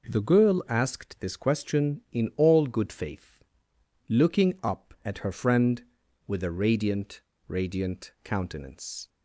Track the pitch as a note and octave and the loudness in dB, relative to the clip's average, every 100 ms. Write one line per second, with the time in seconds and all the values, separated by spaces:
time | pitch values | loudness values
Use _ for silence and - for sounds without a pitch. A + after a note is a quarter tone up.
0 | - A2 G#2+ F#3 G#3+ B2+ - A2+ C3+ - | -2 -4 4 6 6 2 0 -2 -2 -6
1 | - - F#2+ - C3 D3 - D3 D3 D3 | -18 -10 -10 -2 -2 -2 0 0 0 -4
2 | _ A#2+ A2 - D#3 D#3+ C#3+ A2+ G#2 - | _ -2 -2 4 6 6 4 -2 -4 -6
3 | D#2 D2 _ _ _ _ _ _ _ _ | -10 -10 _ _ _ _ _ _ _ _
4 | - A2+ E3+ - F#3 F#3 A#2 F#2+ _ - | -2 2 4 4 2 0 -6 -6 _ -12
5 | - - G2+ - B2 B2 B2 A#2+ - _ | -10 -6 -8 -2 2 4 2 0 -8 _
6 | _ _ - G2 F2 F2 G#2+ A2+ G#2+ G2+ | _ _ -6 -4 -4 0 0 2 0 -2
7 | G2 - _ _ - F#2 F#2 F#2 F#2 F#2 | -6 -14 _ _ -8 -4 -4 -2 -4 -6
8 | - _ - G2+ F2+ D2+ C2+ C2+ - - | -12 _ -6 -4 -4 -8 -12 -16 -16 -14
9 | - _ | -18 _